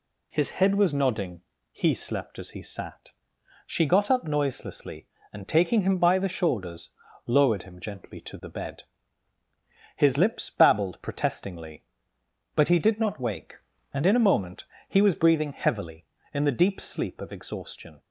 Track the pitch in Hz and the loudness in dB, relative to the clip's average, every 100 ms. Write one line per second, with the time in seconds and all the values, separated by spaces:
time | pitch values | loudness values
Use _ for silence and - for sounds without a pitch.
0 | _ _ _ - 143 - 196 196 190 139 | _ _ _ -2 -2 2 2 4 2 2
1 | 135 110 92 87 _ _ _ - 165 131 | 0 0 -6 -8 _ _ _ 0 0 0
2 | - 104 - - 92 98 - - 87 - | -2 -4 -6 -8 -8 -8 -8 -6 -8 -12
3 | - _ _ _ _ - - - 151 190 | -20 _ _ _ _ -20 -12 -2 2 2
4 | 202 254 165 147 143 - 101 - 92 80 | 2 -2 0 -2 -2 -4 -8 -8 -8 -10
5 | _ _ _ 104 98 156 175 226 180 185 | _ _ _ -12 0 0 2 2 2 2
6 | 170 190 190 - 170 117 92 85 - _ | 2 2 -2 0 0 0 -4 -8 -10 _
7 | - - - 131 135 101 101 90 107 98 | -20 -14 0 4 4 2 -4 -10 -8 -10
8 | - 90 - 92 123 107 85 78 - _ | -10 -12 -10 -10 -8 -6 -8 -10 -20 _
9 | _ _ _ _ _ _ _ _ - - | _ _ _ _ _ _ _ _ -20 0
10 | 143 127 214 - - _ 151 104 95 - | 2 4 2 0 -8 _ 4 4 -2 -4
11 | - - 143 - 101 85 80 78 _ _ | -8 -2 -2 -2 -6 -8 -10 -12 _ _
12 | _ _ _ _ _ - 147 175 190 220 | _ _ _ _ _ -2 2 4 2 2
13 | 220 - 120 87 _ - _ _ _ 139 | -2 -2 -4 -4 _ -20 _ _ _ 0
14 | 160 240 214 127 90 - - - _ 196 | 2 4 4 2 0 -12 -18 -20 _ 4
15 | 202 190 165 160 151 - 156 107 82 80 | 4 4 4 4 0 -2 -2 -2 -8 -10
16 | _ _ _ 143 147 117 190 196 - - | _ _ _ 0 0 4 2 2 -6 -4
17 | 107 - 95 95 - 101 - - 85 76 | -4 -4 -10 -8 -6 -6 -8 -12 -14 -18
18 | _ | _